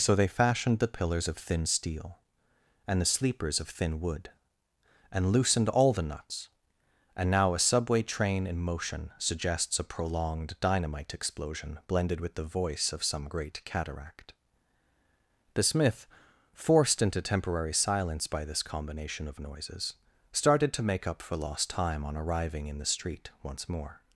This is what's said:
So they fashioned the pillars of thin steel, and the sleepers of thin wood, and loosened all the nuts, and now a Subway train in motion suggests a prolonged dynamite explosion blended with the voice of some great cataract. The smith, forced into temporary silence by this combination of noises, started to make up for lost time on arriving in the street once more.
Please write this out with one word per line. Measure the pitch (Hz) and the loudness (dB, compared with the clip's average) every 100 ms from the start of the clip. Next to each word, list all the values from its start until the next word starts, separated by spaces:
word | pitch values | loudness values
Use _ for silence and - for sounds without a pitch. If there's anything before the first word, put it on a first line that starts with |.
So | - | 6
they | 101 98 | 6 4
fashioned | - 120 117 - 113 | 4 2 4 2 2
the | 117 | 2
pillars | - 85 85 82 | 0 0 0 -2
of | 78 | -6
thin | - 82 80 | -2 0 2
steel, | - - 78 - - _ _ _ _ _ _ - | 0 -2 -6 -10 -16 _ _ _ _ _ _ 0
and | 92 | 2
the | |
sleepers | 87 - 131 - 78 - | 2 2 0 0 -2 -2
of | 80 | -4
thin | - 85 80 | -2 -2 0
wood, | 87 76 - _ _ _ _ _ _ _ _ | -2 -4 -8 _ _ _ _ _ _ _ _
and | 95 92 | 2 4
loosened | 117 127 120 110 | 4 4 2 4
all | 123 135 | 6 4
the | 101 | 4
nuts, | 78 73 - - - _ _ _ _ _ _ | -4 -6 -12 -14 -14 _ _ _ _ _ _
and | - 92 | -2 4
now | 98 95 | 6 4
a | 87 | 4
Subway | - 123 120 117 | 4 4 4 2
train | 110 - 104 95 92 | 2 0 2 2 0
in | 87 | -2
motion | 87 85 - - 78 - | -2 -2 -4 -6 -10 -4
suggests | - 80 90 85 - - | -4 -2 -2 -2 -2 -2
a | |
prolonged | 87 - 82 82 80 80 78 - | -4 -4 -2 0 0 -2 -6 -2
dynamite | 92 95 80 73 73 | 2 2 0 -4 -8
explosion | - - - 76 78 73 76 | -6 -6 -6 -6 -6 -8 -12
blended | - 90 87 85 | 0 2 2 0
with | 82 | -4
the | - | -6
voice | 78 92 90 71 - | -4 -2 -2 -2 -4
of | 76 | -2
some | - 76 73 | -4 -4 -4
great | 82 73 - | -6 -6 -10
cataract. | - - 78 69 73 - - - _ _ _ _ _ _ _ _ _ _ _ | -6 -4 -4 -8 -14 -18 -20 -20 _ _ _ _ _ _ _ _ _ _ _
The | - | 0
smith, | - 156 143 - - - - _ _ | 2 4 2 2 -16 -20 -20 _ _
forced | - - 160 139 - | -6 4 6 6 2
into | 104 92 | 2 0
temporary | - 101 90 85 80 | 0 0 0 -2 0
silence | 78 - 101 90 78 | 0 2 2 0 -4
by | - 78 | -4 -4
this | 76 76 | -4 -6
combination | - 78 76 76 76 - 76 | -4 -6 -6 -8 -8 -6 -8
of | 73 | -8
noises, | 73 73 - - - - _ _ _ | -12 -10 -12 -8 -10 -10 _ _ _
started | - 147 147 147 | 2 4 4 2
to | - | 0
make | 107 92 | 0 0
up | - 80 | -2 -6
for | - 82 | -6 -4
lost | 76 73 - | -4 -4 -4
time | - 87 78 | 0 0 0
on | 73 76 | -4 -4
arriving | 78 82 82 78 | -2 -2 -2 -4
in | 73 73 | -6 -6
the | |
street | 73 - 90 76 - _ | -4 -4 -6 -8 -14 _
once | 71 69 - | -10 -10 -6
more. | 85 71 - _ | -6 -8 -14 _